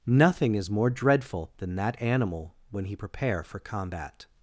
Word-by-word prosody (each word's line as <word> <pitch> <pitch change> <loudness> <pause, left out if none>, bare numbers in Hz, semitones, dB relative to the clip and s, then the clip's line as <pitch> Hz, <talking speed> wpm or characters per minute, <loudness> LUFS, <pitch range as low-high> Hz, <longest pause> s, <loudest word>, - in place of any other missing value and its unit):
Nothing 130 -2 +6
is 100 -3 -3
more 110 +4 +3
dreadful 130 -8 +2
than 90 -1 -6
that 115 +5 -2
animal 95 -10 -1 0.2
when 100 -2 -5
he 100 +1 -7
prepare 105 - -3
for - - -12
combat. 95 -5 -8
105 Hz, 165 wpm, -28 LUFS, 95-125 Hz, 0.2 s, Nothing